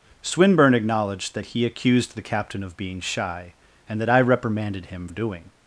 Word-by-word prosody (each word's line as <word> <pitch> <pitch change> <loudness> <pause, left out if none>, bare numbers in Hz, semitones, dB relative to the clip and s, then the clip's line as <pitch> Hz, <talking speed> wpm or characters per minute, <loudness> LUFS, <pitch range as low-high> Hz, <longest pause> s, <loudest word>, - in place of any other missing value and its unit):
Swinburne 165 -6 +6
acknowledged 105 -4 -1
that 105 -2 -7
he 120 +3 -2
accused 125 +1 +1
the - - -9
captain 105 -2 -5
of 90 -3 -14
being 95 -2 -8
shy, 90 -1 -5 0.3
and 110 -1 -6
that 115 - -2
I 125 +1 +7
reprimanded 110 -7 -1
him 90 -1 -12
doing. 95 -1 -8
105 Hz, 170 wpm, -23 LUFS, 95-120 Hz, 0.3 s, I